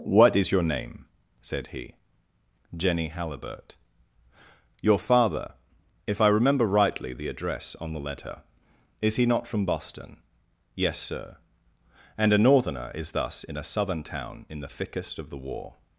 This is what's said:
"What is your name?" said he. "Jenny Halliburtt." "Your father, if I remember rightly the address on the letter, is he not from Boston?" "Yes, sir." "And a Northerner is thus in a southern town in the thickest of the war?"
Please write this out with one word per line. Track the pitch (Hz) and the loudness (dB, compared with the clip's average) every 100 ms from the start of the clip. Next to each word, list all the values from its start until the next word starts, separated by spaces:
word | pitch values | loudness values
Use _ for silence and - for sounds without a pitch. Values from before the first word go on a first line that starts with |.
"What | - 101 120 | 6 8 8
is | 107 92 | 6 2
your | 95 | 2
name?" | 82 67 58 - - _ _ _ | 2 -2 -6 -16 -20 _ _ _
said | - 71 65 | -8 -8 -8
he. | 67 60 _ _ _ _ _ _ _ _ | -12 -12 _ _ _ _ _ _ _ _
"Jenny | 85 92 85 80 | -4 -2 0 -4
Halliburtt." | 82 82 67 57 53 - - _ _ _ _ _ _ - _ _ _ | -6 -8 -8 -10 -12 -16 -20 _ _ _ _ _ _ -20 _ _ _
"Your | 104 101 | 2 2
father, | - 123 113 73 - - _ _ _ _ - | 4 4 4 0 -8 -16 _ _ _ _ -8
if | 104 | 2
I | 107 | 4
remember | 104 127 143 | 6 4 2
rightly | 110 104 98 - 65 | 2 4 4 0 -10
the | 64 73 | -8 -8
address | 65 87 67 - - | -6 -6 -6 -8 -8
on | 80 | -6
the | 78 | -6
letter, | 71 69 - - _ _ _ _ _ _ | -6 -8 -10 -14 _ _ _ _ _ _
is | 110 | -2
he | 110 | 2
not | 120 120 - | 2 0 -2
from | 107 92 | -2 0
Boston?" | 80 - - - - _ _ _ _ _ | -2 -4 -14 -16 -18 _ _ _ _ _
"Yes, | - 90 71 | -4 -2 -2
sir." | - 71 50 - _ _ _ _ _ _ - - | -8 -8 -10 -18 _ _ _ _ _ _ -18 0
"And | 107 | 4
a | 104 | 6
Northerner | 117 139 98 65 60 | 8 6 4 -6 -8
is | 76 80 | -8 -4
thus | 82 62 - | -4 -4 -6
in | - 73 | -8 -8
a | |
southern | 73 - 98 82 | -4 -2 -2 -2
town | 76 73 57 57 57 | -4 -10 -10 -14 -12
in | 76 | -10
the | 69 | -10
thickest | - - - - - | -8 -6 -6 -8 -12
of | 69 | -10
the | 71 | -10
war?" | 67 57 50 - _ | -8 -10 -10 -18 _